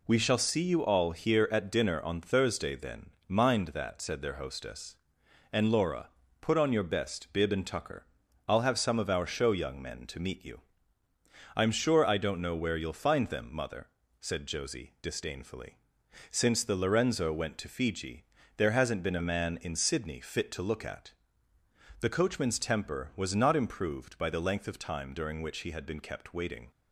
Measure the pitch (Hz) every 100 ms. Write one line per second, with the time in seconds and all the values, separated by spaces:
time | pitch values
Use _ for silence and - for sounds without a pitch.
0 | - 113 - 120 - 156 180 170 107 98
1 | 85 82 113 110 107 110 98 110 107 80
2 | - 85 - 127 131 - 76 67 65 57
3 | - _ - 98 123 117 82 76 64 -
4 | - 76 71 69 67 - 55 52 - -
5 | _ _ _ - _ 104 107 113 90 62
6 | - _ _ _ - 160 143 113 85 85
7 | 69 - - 98 101 98 92 87 - -
8 | _ _ _ _ - 110 127 113 - 117
9 | 98 90 85 - 120 95 71 67 64 62
10 | 58 78 90 - 76 55 _ _ _ _
11 | _ _ _ - - - 113 107 - 160
12 | 107 104 104 90 87 82 82 82 80 -
13 | 139 151 110 67 58 78 69 64 - _
14 | _ _ - 80 71 78 69 64 - _
15 | 85 - 82 67 65 64 - _ _ _
16 | _ - - - 120 113 - 95 92 107
17 | 123 104 82 78 80 - - - 127 90
18 | 65 58 _ _ - - 107 120 127 104
19 | 90 87 87 85 85 82 87 80 - 160
20 | 80 64 - 123 - - 95 110 - -
21 | - _ _ _ _ _ _ _ - -
22 | 117 - 185 - 131 107 - 110 101 69
23 | 64 - 95 101 135 160 110 - 87 69
24 | - - 82 82 90 101 - - - 76
25 | 67 76 78 78 80 - 85 80 71 78
26 | - - - 85 87 58 60 _ _